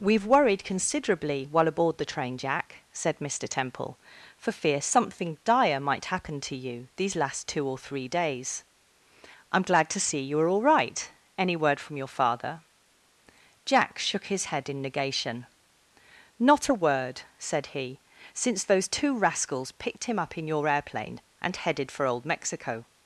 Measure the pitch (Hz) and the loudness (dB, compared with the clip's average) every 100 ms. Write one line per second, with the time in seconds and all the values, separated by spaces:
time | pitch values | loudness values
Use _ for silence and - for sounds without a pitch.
0 | 202 220 202 277 269 196 - 190 - 294 | 4 2 6 6 6 2 -2 -2 0 -2
1 | 262 180 151 139 135 160 160 151 170 160 | 0 0 0 -4 2 4 4 4 0 0
2 | 147 - 127 127 139 151 - - _ - | -6 -4 -4 -4 -4 -4 -6 -14 _ -4
3 | 170 147 143 - - - 131 - - - | -2 -2 -6 -6 -4 -4 -4 -6 -10 -10
4 | - - - _ - - 160 143 - 247 | -20 -20 -20 _ -6 0 0 0 2 2
5 | 214 - 175 156 - 247 214 135 143 127 | 2 -4 -8 -4 2 4 4 2 0 -2
6 | - 185 - 143 - 135 131 120 127 - | -2 -6 -4 -8 -6 -8 -8 -10 -12 -4
7 | 190 175 139 - - 160 139 131 - 139 | -2 0 -2 -4 -6 -4 -2 -4 -8 -8
8 | 127 175 165 127 131 - _ _ _ _ | -4 -2 -2 -4 -8 -10 _ _ _ _
9 | _ _ - - _ 190 185 175 156 - | _ _ -20 -20 _ 0 4 4 4 0
10 | - 147 135 147 165 196 262 311 117 - | -2 -2 -2 0 2 4 4 4 2 -6
11 | - _ _ - 185 170 151 143 - 147 | -12 _ _ -2 0 2 2 2 -2 -8
12 | 135 - 123 120 123 160 _ _ _ _ | -8 0 2 2 -4 -8 _ _ _ _
13 | _ _ - _ _ _ - 262 - - | _ _ -20 _ _ _ 2 4 4 -2
14 | - 196 - 196 - 151 135 139 135 143 | -4 -4 -2 -4 -2 -4 -4 -6 -4 -2
15 | 139 131 131 120 123 _ _ _ _ _ | -2 -2 -4 -6 -10 _ _ _ _ _
16 | _ - - _ 247 294 - 233 160 135 | _ -20 -20 _ 6 6 4 2 4 2
17 | 127 127 - _ - 156 143 143 127 135 | -2 -8 -16 _ -4 -2 -2 -8 -8 -10
18 | _ - - - 247 196 - 190 - - | _ -20 -16 -4 -2 -2 2 2 2 -2
19 | 294 247 175 - - 131 131 - 240 - | 0 2 2 2 -4 -4 -8 -8 -8 -6
20 | - 214 156 - 156 156 151 143 - 113 | -2 -2 -2 -6 -2 0 2 2 0 -8
21 | 110 123 _ _ 175 180 175 147 135 - | -8 -12 _ _ -6 -2 -2 -2 -4 0
22 | 135 120 139 160 - 165 - 113 - _ | 0 0 -2 -4 -4 -6 -6 -8 -10 _